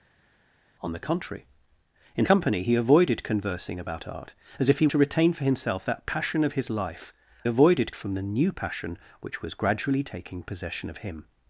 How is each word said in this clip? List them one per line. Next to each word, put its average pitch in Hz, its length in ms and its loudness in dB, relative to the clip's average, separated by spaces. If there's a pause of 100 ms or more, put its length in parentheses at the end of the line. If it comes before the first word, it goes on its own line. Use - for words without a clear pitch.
(800)
On 87 120 -6
the 85 80 -8
contrary, - 460 -6 (680)
in 117 120 2
company 113 420 2
he 117 120 2
avoided 131 480 4
conversing 92 560 -4
about 85 280 -8
art, 85 260 -12 (240)
as 135 120 4
if - 100 4
he 156 100 6
to 151 80 0
retain 160 340 4
for 143 120 -6
himself 120 420 0
that - 200 -4
passion 156 380 -2
of 143 100 0
his - 160 -2
life, 98 440 -4 (320)
avoided 123 500 6
from 98 180 -4
the 95 100 -2
new 120 300 2
passion - 440 -6 (220)
which - 220 -10
was - 140 -8
gradually 123 480 0
taking 90 400 -10
possession 90 460 -8
of 78 100 -12
him. 80 260 -10 (240)